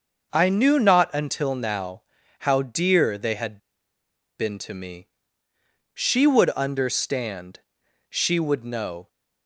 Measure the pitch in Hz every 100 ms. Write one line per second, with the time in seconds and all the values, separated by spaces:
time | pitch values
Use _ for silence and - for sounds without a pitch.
0 | _ _ _ 156 185 196 269 294 208 180
1 | 170 147 147 - 139 131 113 104 92 92
2 | _ _ _ _ - 135 135 160 185 180
3 | 127 104 113 110 113 104 _ _ _ _
4 | _ _ _ - 110 101 - 95 92 87
5 | - _ _ _ _ _ _ _ _ -
6 | - 247 294 262 165 135 139 139 127 -
7 | - 131 117 95 90 - _ _ _ _
8 | _ - - 175 156 139 120 120 101 87
9 | 90 _ _ _